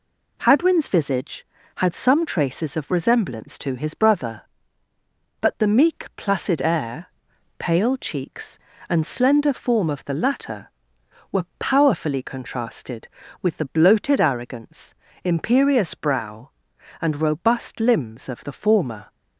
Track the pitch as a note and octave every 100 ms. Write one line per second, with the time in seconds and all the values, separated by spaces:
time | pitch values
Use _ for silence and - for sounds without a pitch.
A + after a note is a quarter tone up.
0 | _ _ _ _ - C#4 F4 F4+ - F3
1 | - B2+ - - _ _ _ - F3+ -
2 | - D4 E4 - C#3 - D#3 E3 - F3
3 | A#3 A#3+ E3+ A2+ - - C#3+ B2 D3+ -
4 | A3 G3 A#2+ G#2+ _ _ _ _ _ _
5 | _ _ _ _ A3 _ G#3 G#3+ D#4+ _
6 | - - - G3 - E3 D#3+ E3 A#2 B2+
7 | - _ _ _ _ _ - E3+ A3+ C4
8 | - C#3+ C3 - - - _ _ - E3+
9 | D#3 - B3+ C#4+ D4 B3+ - A#3 E3 C#3+
10 | - C#3 B3 C4+ - G#2 - _ _ _
11 | _ _ _ G3 F3 _ - C#4 C#4+ F3+
12 | D#3 C3+ - C3 B2 C3 A#2 - - A#2
13 | - - - - F3 - C#3 E3 E3+ G#3+
14 | - C4+ D#3 B2 B2 A#2 - - - _
15 | _ _ F#3 E3+ - B3+ C#4 C4+ F3+ -
16 | D3+ C3 G#2+ G#2+ A#2+ _ _ _ - -
17 | D#3+ D3 D#3 D3+ - A#3+ - - A3+ G#3
18 | A2+ A2 - A#2+ - - G#3 G#3+ C3 G#2+
19 | - _ _